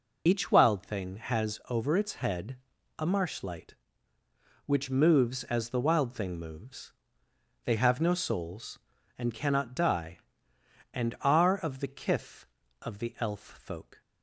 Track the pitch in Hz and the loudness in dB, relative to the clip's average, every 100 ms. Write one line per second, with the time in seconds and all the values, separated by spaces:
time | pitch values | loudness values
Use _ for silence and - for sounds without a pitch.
0 | _ _ 170 196 - 190 127 101 - 101 | _ _ 2 2 4 6 6 4 -4 -4
1 | 92 101 - 117 110 104 - 120 123 175 | -4 -8 -2 0 0 -4 -4 -2 0 0
2 | 208 - 117 90 101 131 _ _ _ - | 0 -4 -2 -2 -6 -12 _ _ _ -6
3 | 156 196 180 - 95 85 - - _ _ | -2 0 -2 -4 -8 -8 -12 -20 _ _
4 | _ _ _ _ _ _ - 143 131 131 | _ _ _ _ _ _ -2 0 2 4
5 | 160 151 120 127 - 120 113 127 139 165 | 6 6 4 -2 -2 -2 0 0 2 2
6 | 127 - 95 85 80 78 117 - - _ | 0 -2 -4 -4 -6 -10 -14 -16 -18 _
7 | _ _ _ _ _ _ - 110 123 123 | _ _ _ _ _ _ -4 2 2 2
8 | 165 175 - 98 82 101 - - _ _ | 0 0 -2 -4 -4 -10 -14 -18 _ _
9 | _ - 120 - 147 139 123 127 170 90 | _ -4 -4 -2 -2 0 -2 0 0 0
10 | 82 85 _ _ _ _ _ _ _ 127 | -4 -14 _ _ _ _ _ _ _ -4
11 | 117 - 139 156 180 190 160 131 135 - | -4 0 2 4 4 2 -4 -4 -8 -6
12 | - 151 - - - _ _ _ 120 101 | -2 -2 -2 -20 -20 _ _ _ -8 -6
13 | 117 - 110 104 - - - 82 - - | -8 -4 -4 -4 -12 -20 -10 -10 -10 -20
14 | _ _ | _ _